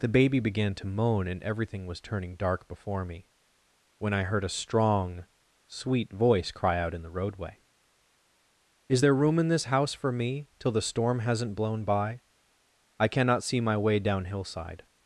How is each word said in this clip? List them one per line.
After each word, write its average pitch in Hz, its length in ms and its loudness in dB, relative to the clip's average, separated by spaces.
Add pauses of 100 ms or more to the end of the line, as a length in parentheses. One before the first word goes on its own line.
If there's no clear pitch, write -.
The 123 60 0
baby 131 320 4
began 107 380 0
to - 100 -12
moan 101 420 0
and 87 160 -6
everything 104 420 -6
was 87 140 -10
turning 90 380 -8
dark 92 320 -2
before 95 340 -6
me, 87 240 -12 (680)
when 104 160 -2
I 98 100 0
heard 98 220 -2
a 90 40 -4
strong, 98 760 0 (420)
sweet 127 460 -4
voice 101 380 2
cry 87 280 0
out 85 140 -2
in 85 80 -8
the 82 80 -14
roadway: 90 500 -6 (1300)
"'Is 127 140 4
there 139 160 6
room 156 240 4
in 165 80 2
this 165 180 2
house 135 300 0
for 135 160 -4
me 123 380 -4 (100)
till 131 120 0
the 110 120 2
storm 120 380 0
hasn't 113 340 0
blown 110 280 -2
by? 104 380 0 (760)
I 110 80 4
cannot 123 360 2
see - 160 -2
my 110 160 2
way 107 240 2
down 98 260 0
hillside.' 90 600 -10 (220)